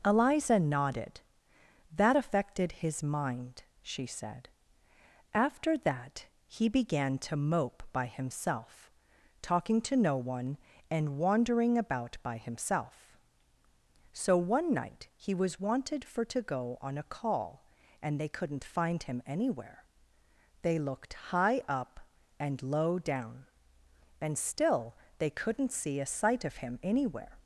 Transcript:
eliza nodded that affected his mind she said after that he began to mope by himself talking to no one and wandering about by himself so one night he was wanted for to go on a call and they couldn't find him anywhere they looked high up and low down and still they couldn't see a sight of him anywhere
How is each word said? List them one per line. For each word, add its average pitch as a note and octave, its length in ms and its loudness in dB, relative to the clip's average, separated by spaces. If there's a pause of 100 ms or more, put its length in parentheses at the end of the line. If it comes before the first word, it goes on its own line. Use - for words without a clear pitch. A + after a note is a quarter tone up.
eliza A#3+ 560 6
nodded C#3+ 600 0 (680)
that G#3+ 260 6
affected G3 640 0
his D#3 240 -2
mind B2+ 600 -4 (180)
she - 240 -8
said A#2+ 420 -12 (880)
after D4 420 2
that C3 520 -4 (180)
he A3 240 0
began C#3+ 480 2
to - 180 -4
mope D3 560 0
by B2+ 140 -2
himself B2+ 840 -6 (520)
talking A3 400 2
to C4+ 160 0
no E3 180 4
one B2+ 420 -4 (320)
and D3+ 280 0
wandering A#3 600 4
about B2 460 -4
by A#2 140 -6
himself - 800 -6 (960)
so F3+ 240 4
one B3+ 340 2
night - 460 -4
he - 160 -4
was F#3 280 0
wanted B3+ 460 -2
for A#3 200 -4
to A#3+ 180 -2
go B2 400 -4
on C#3 160 -6
a D3 40 -6
call - 640 -4 (340)
and D3 220 -2
they D3+ 80 -4
couldn't C#3+ 360 -6
find E3+ 380 -2
him B2 220 -6
anywhere D#3 600 -4 (760)
they E3 160 2
looked C#3 380 -4 (160)
high G3 360 2
up C3 340 -4 (380)
and C#3+ 220 -2
low D#3 380 0
down B2+ 480 -4 (720)
and D#3 160 -2
still D3+ 580 0 (220)
they D#3 140 0
couldn't - 400 -2
see C#3 280 -4
a C#3 80 -2
sight A#3 380 0
of C#3+ 120 -6
him B2 260 -8
anywhere G#3+ 520 -2 (100)